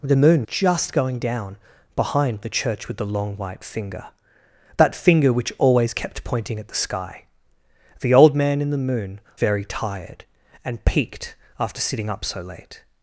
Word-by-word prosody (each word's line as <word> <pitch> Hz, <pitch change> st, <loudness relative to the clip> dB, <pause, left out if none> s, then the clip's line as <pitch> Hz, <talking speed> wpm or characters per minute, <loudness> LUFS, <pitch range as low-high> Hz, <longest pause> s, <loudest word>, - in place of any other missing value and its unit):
The 140 Hz, 0 st, +3 dB
moon 145 Hz, -3 st, +5 dB
just 180 Hz, -, +1 dB
going 130 Hz, -1 st, 0 dB
down 115 Hz, -5 st, -5 dB, 0.4 s
behind 130 Hz, -8 st, 0 dB
the -, -, -8 dB
Church -, -, -2 dB
with -, -, -8 dB
the 105 Hz, -, -4 dB
Long 105 Hz, 0 st, -4 dB
White 95 Hz, -3 st, -9 dB
Finger, 100 Hz, -4 st, -8 dB, 0.7 s
that -, -, +5 dB
finger 155 Hz, -7 st, +5 dB
which 120 Hz, -1 st, -2 dB
always 125 Hz, -3 st, +4 dB
kept -, -, -7 dB
pointing 115 Hz, -2 st, -4 dB
at 105 Hz, -, -15 dB
the -, -, -18 dB
sky. -, -, -4 dB, 0.8 s
The 125 Hz, 0 st, +2 dB
Old 145 Hz, +2 st, +9 dB
Man 145 Hz, 0 st, +1 dB
in 145 Hz, 0 st, -2 dB
the 145 Hz, -, -1 dB
Moon 110 Hz, -7 st, -4 dB, 0.2 s
very 105 Hz, -1 st, 0 dB
tired 100 Hz, -2 st, -8 dB, 0.4 s
and 120 Hz, -3 st, -7 dB
peaked -, -, -1 dB, 0.2 s
after -, -, -4 dB
sitting 110 Hz, 0 st, -2 dB
up 95 Hz, -2 st, -7 dB
so 95 Hz, -, -4 dB
late. 90 Hz, -1 st, -15 dB
115 Hz, 170 wpm, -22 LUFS, 100-135 Hz, 0.8 s, Old